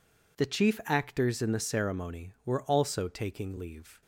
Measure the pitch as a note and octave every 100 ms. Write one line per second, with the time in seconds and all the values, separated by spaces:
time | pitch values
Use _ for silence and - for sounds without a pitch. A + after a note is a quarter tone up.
0 | _ _ _ - C3+ - G#3 G#3+ - D3
1 | C#3 - B2 A#2 A2 A2 - A2+ G2+ F#2
2 | F2 E2+ F2+ - - C3 B2 C#3+ C#3 -
3 | F#2 - G#2 - F#2+ F#2+ F2 D#2 D#2+ -